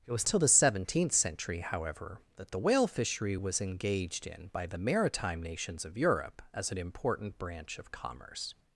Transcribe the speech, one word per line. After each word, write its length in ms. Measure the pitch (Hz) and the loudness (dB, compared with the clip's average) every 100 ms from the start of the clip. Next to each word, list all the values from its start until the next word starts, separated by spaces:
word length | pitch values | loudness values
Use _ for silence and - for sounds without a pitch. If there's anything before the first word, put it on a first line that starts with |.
It 60 | - | -2
was 160 | 120 - | 0 2
till 140 | 214 | 6
the 80 | 143 | 8
seventeenth 640 | - 143 101 92 160 170 | 10 8 4 0 0 2
century 480 | - 90 78 - 85 | 2 0 -2 -6 -4
however, 600 | - 90 80 80 92 90 _ - | -4 -4 -4 -6 -10 -12 _ -16
that 140 | 98 | -8
the 60 | 95 | 0
whale 300 | 160 269 233 | 4 4 4
fishery 480 | - 113 - 104 | 2 -2 0 0
was 260 | 95 95 - | 0 0 -2
engaged 680 | 98 92 101 98 90 - - | -2 -2 0 0 0 -6 -8
in 220 | 80 87 | -12 -8
by 140 | 92 87 | -6 -4
the 120 | 85 | -2
maritime 640 | 104 202 190 - 98 82 | 0 2 2 0 -2 -4
nations 420 | 82 82 - 85 | -6 -6 -8 -8
of 140 | 95 101 | -8 0
Europe 440 | 170 82 69 - - | 2 2 -2 -12 -10
as 160 | - 98 | -6 -4
an 80 | 95 | -4
important 600 | 87 - 127 107 104 - | -6 -2 -2 -2 -4 -6
branch 400 | 90 82 80 - | -8 -8 -10 -12
of 140 | - | -12
commerce. 600 | - 62 62 - - - - _ | -10 -8 -10 -14 -10 -10 -12 _